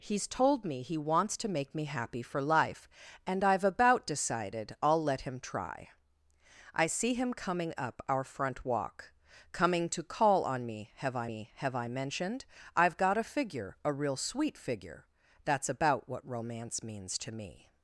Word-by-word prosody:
He's 205 -3 -1
told 260 -2 +3
me 140 -7 -4
he 160 +6 -4
wants 160 +6 +2
to 230 - -3
make 140 -8 -3
me 155 -1 -2
happy 125 -4 -5
for 140 +3 -3
life, 155 +3 +3 0.4
and 190 +2 0
I've 195 0 +6
about 245 +6 +6
decided 115 -7 -2
I'll 155 +2 +5
let 140 -4 0
him 130 -3 -8
try. - - -7 0.8
I 160 +1 +4
see 230 +9 +2
him 250 0 -1
coming 175 -6 -3
up 125 -5 -6
our 135 0 +2
front 135 0 -4
walk. - - -3 0.4
Coming 170 - +3
to 170 - -2
call 190 +2 +5
on 130 -2 -2
me 105 -2 -9
have 135 -3 -3
I 120 -1 -3
me 110 0 -9
have 135 -2 -3
I 120 -1 -2
mentioned 140 - -4 0.3
I've 170 0 +6
got 190 +1 +4
a 225 - +2
figure 275 -2 -4
a 150 - +2
real 140 -1 -2
sweet 290 - -1
figure? 105 -8 -8 0.4
That's - - +1
about - - +2
what - - -8
romance 115 -1 -6
means 100 -5 -5
to 115 - -8
me." 105 -4 -13
150 Hz, 180 wpm, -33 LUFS, 125-190 Hz, 0.8 s, I've